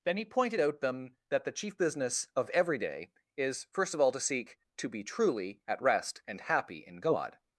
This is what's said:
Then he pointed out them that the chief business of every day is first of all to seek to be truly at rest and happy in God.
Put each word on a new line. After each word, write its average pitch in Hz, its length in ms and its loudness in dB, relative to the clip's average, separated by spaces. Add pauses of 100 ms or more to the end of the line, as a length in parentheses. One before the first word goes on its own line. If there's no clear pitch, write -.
Then 175 120 0
he 220 80 -6
pointed 226 360 2
out 147 220 2
them 131 360 -4 (120)
that 135 140 2
the 135 80 -2
chief - 260 -8
business 147 580 0
of 127 160 0
every 170 260 2
day 82 340 -6 (240)
is 135 360 -4
first 185 220 -2
of 156 60 -4
all 131 120 8
to 131 80 -6
seek 123 380 -4 (200)
to - 100 -6
be 107 160 -6
truly 110 640 0
at 107 140 -2
rest 117 460 2
and 98 120 -10
happy 135 460 0
in 87 140 -16
God. 98 400 0 (200)